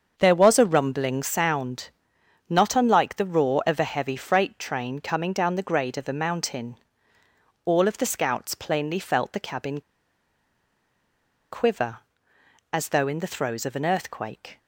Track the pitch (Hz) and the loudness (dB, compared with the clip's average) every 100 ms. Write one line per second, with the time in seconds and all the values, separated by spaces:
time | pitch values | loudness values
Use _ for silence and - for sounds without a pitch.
0 | _ _ 185 175 202 233 214 156 139 135 | _ _ 4 8 8 8 4 4 2 -2
1 | 131 131 - - 170 147 127 127 - _ | -2 -2 -4 0 0 0 -4 -8 -14 _
2 | _ _ _ _ _ 170 202 254 247 190 | _ _ _ _ _ 2 4 4 4 4
3 | 147 - 190 165 135 139 - 156 156 143 | 2 -4 0 2 2 2 0 -2 -2 -4
4 | 135 131 - 185 196 _ - 135 123 139 | -6 -8 0 2 2 _ -8 -6 -6 -8
5 | - 160 175 190 175 180 190 160 127 139 | -4 -4 -2 -2 0 -2 0 -2 0 -6
6 | 139 139 160 175 - 131 117 120 _ _ | -6 -4 -2 -4 -6 -8 -10 -14 _ _
7 | _ _ _ _ _ _ - 170 190 - | _ _ _ _ _ _ 0 2 2 0
8 | 170 - 143 123 - - - 151 151 180 | -4 -2 -2 -2 -6 -10 -2 -2 -2 -6
9 | - 131 - 202 - 131 139 143 _ _ | -2 -2 -2 -8 -8 -8 -6 -8 _ _
10 | _ _ _ _ _ _ _ _ _ _ | _ _ _ _ _ _ _ _ _ _
11 | _ _ _ _ _ - 233 - 117 113 | _ _ _ _ _ -2 -2 0 -4 -4
12 | _ _ _ _ _ _ _ 165 - 151 | _ _ _ _ _ _ _ -4 0 0
13 | 139 156 180 - 131 117 135 139 156 185 | 0 -4 -6 -4 -4 -4 -6 -4 -2 -2
14 | - - 110 - - - | -4 -10 -10 -12 -20 -20